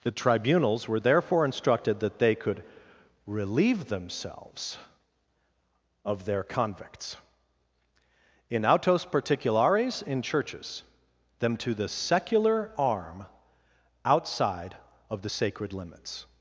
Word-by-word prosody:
The 120 Hz, -, -2 dB
tribunals 120 Hz, -, +2 dB
were 110 Hz, -1 st, 0 dB
therefore 170 Hz, +6 st, +4 dB
instructed 120 Hz, -5 st, +1 dB
that 105 Hz, -3 st, -3 dB
they 115 Hz, -2 st, +5 dB
could -, -, -4 dB, 0.6 s
relieve 130 Hz, -, +1 dB
themselves 90 Hz, -6 st, -8 dB, 1.3 s
of 100 Hz, -3 st, -4 dB
their 100 Hz, -2 st, -1 dB
convicts 110 Hz, -5 st, -5 dB, 1.3 s
in 115 Hz, -2 st, -1 dB
autos 180 Hz, +7 st, +4 dB
particulares 165 Hz, -, +2 dB
in 135 Hz, -2 st, -3 dB
churches, -, -, -4 dB, 0.6 s
them 115 Hz, -1 st, +1 dB
to 120 Hz, +1 st, -3 dB
the 105 Hz, -2 st, -3 dB
secular 215 Hz, -, +1 dB
arm 100 Hz, -8 st, -2 dB, 0.8 s
outside -, -, +1 dB, 0.3 s
of 110 Hz, -3 st, -6 dB
the 105 Hz, -, -7 dB
sacred 105 Hz, 0 st, -3 dB
limits. 90 Hz, -8 st, -11 dB
115 Hz, 100 wpm, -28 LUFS, 105-165 Hz, 1.3 s, they